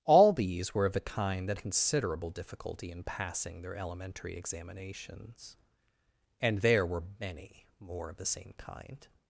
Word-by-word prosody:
All 195 +7 +11
these 90 - -2
were 100 -2 +3
of 95 - +1
the - - +1
kind 95 -3 -4
that 100 -1 -3
considerable 95 - +2
difficulty 85 +1 -10
in 85 +1 -12
passing 85 - -4
their 90 +2 -9
elementary 95 -1 -9
examinations. 95 +6 -9 0.8
And 110 -4 +1
there 115 -3 +6
were 85 -1 -4 0.2
many 95 -3 -11
more 90 -3 -9
of - - -15
the - - -12
same - - -1
kind. - - -15
95 Hz, 150 wpm, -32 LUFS, 90-105 Hz, 0.8 s, All